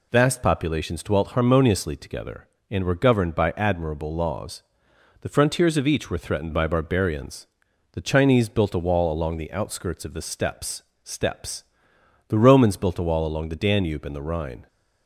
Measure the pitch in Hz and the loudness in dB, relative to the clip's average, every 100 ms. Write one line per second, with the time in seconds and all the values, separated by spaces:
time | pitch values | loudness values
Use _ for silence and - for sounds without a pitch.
0 | _ 120 127 - 92 85 82 80 - 85 | _ 2 4 2 0 0 -2 -4 -4 -8
1 | - 101 95 127 123 131 131 95 - 71 | 0 0 2 0 4 6 4 2 -2 -10
2 | - 60 57 55 _ _ _ 98 90 87 | -10 -10 -10 -14 _ _ _ -4 -2 2
3 | 131 107 85 80 82 - 104 87 80 73 | 4 4 0 0 0 0 -2 -2 -6 -6
4 | 76 80 82 58 50 - _ _ _ _ | -6 -4 -4 -4 -12 -16 _ _ _ _
5 | _ _ - - 151 - 170 156 135 143 | _ _ -4 2 2 2 0 2 0 -2
6 | - 87 - 80 82 80 80 82 78 90 | -2 -8 -4 -6 -2 -2 0 -2 -2 -2
7 | 95 73 64 - - _ _ _ _ - | 0 -4 -10 -16 -20 _ _ _ _ -12
8 | - 139 139 123 110 - 101 92 85 87 | 0 4 6 4 2 0 0 0 0 0
9 | 85 78 80 82 78 92 107 - 95 78 | 0 -2 -4 -4 -6 -6 -8 -8 -8 -8
10 | 78 80 - - 90 - - - _ _ | -10 -12 -12 -6 -6 -6 -12 -12 _ _
11 | - - 92 - - - _ _ _ _ | -18 -6 -6 -6 -14 -14 _ _ _ _
12 | _ _ _ 110 123 135 113 92 95 - | _ _ _ 6 8 8 6 2 -4 -2
13 | 85 80 80 78 80 80 101 104 87 73 | -2 -2 -2 -4 -6 -2 0 0 0 -6
14 | 73 71 73 85 71 62 - _ _ _ | -8 -10 -6 -6 -6 -12 -20 _ _ _